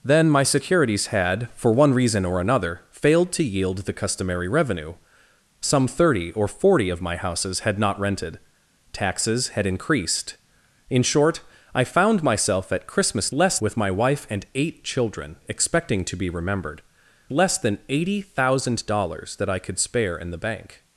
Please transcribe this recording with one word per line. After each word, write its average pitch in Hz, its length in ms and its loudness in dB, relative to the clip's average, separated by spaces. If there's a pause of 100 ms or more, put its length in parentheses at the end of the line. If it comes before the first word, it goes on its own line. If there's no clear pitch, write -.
Then 160 260 6
my 143 140 6
securities 135 640 2
had, 98 440 0
for - 200 0
one 139 220 6
reason 113 320 2
or 90 160 0
another, 92 480 0
failed 170 440 2
to 170 100 -2
yield 95 360 -2
the 98 140 -6
customary 90 540 -4
revenue; 95 480 -2 (640)
some 135 280 2
thirty 117 440 2
or 104 160 0
forty 156 420 2
of 87 140 -4
my 87 140 -4
houses 90 420 -4
had 104 180 -2
not 101 220 0
rented; 98 400 -4 (540)
taxes 110 560 -2
had 101 180 -2
increased 95 680 -2 (520)
in 127 140 4
short, 156 380 2 (340)
I 127 80 2
found 190 400 2
myself 104 480 0
at - 160 -4
Christmas - 440 -2
less, 175 280 2
with 107 160 -2
my 104 140 2
wife 120 400 0
and 101 240 -6
eight 143 300 -4
children 85 540 -4 (100)
expecting 107 580 -2
to - 100 -6
be 92 140 -4
remembered, 85 540 -6 (480)
less 170 260 2
than 101 220 0 (100)
eighty 160 320 -2
thousand 131 640 -2
dollars 98 520 -4
that 98 120 -2
I 92 120 -2
could - 180 -8
spare 95 400 -2
in 87 140 -8
the 82 60 -10
bank. 98 440 -8 (140)